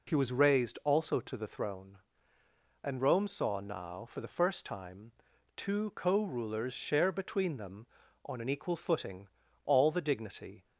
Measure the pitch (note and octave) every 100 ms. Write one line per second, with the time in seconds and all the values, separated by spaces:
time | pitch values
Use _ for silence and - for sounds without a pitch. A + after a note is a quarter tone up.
0 | - D3 B2 B2 C#3+ C3+ A#2+ - D3 D3
1 | - C3+ - A2 G#2 - A2 F#2+ F#2+ G2
2 | _ _ _ _ _ _ _ _ C3+ C3
3 | C3+ F3+ G3+ - A#2+ G2+ G2 F#2 F2 F2+
4 | A2 - A2 - F3+ - - G2 F2+ F#2
5 | A2+ _ _ _ _ - - G3+ G#3+ -
6 | F3+ G3 G3+ B2 A2 A2 B2 - - D3
7 | F#3 F3 - G3+ F#3+ C3+ G2 G2 A#2 _
8 | _ _ - B2 A#2 C#3 - E3+ - D#3+
9 | A2+ F#2 G2+ _ _ _ - C3+ D3+ E3
10 | D3 C3 G#2+ - F#2+ G2+ _